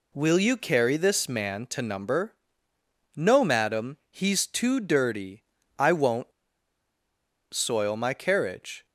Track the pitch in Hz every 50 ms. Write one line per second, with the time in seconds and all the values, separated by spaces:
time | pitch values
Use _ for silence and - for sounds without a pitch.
0 | _ _ _ 139 147 160 165 190 196 233 262 - - - 156 120 120 120 143 156
1 | 170 196 202 - - - 127 113 104 101 98 104 120 - - 143 127 110 101 95
2 | 101 98 131 165 196 226 _ _ _ _ _ _ _ _ _ _ _ _ _ _
3 | _ _ _ 147 156 202 247 285 262 165 123 113 110 107 110 110 113 131 147 _
4 | _ _ _ - 185 196 196 180 - - - - - 247 262 269 214 165 160 139
5 | 127 123 110 104 98 95 95 107 _ _ _ _ _ _ _ - 139 156 180 160
6 | 139 123 117 120 131 _ _ _ _ _ _ _ _ _ _ _ _ _ _ _
7 | _ _ _ _ _ _ _ _ _ _ - - - - 120 107 104 104 107 110
8 | 120 123 135 - - 185 190 196 131 95 92 - - - - - _ _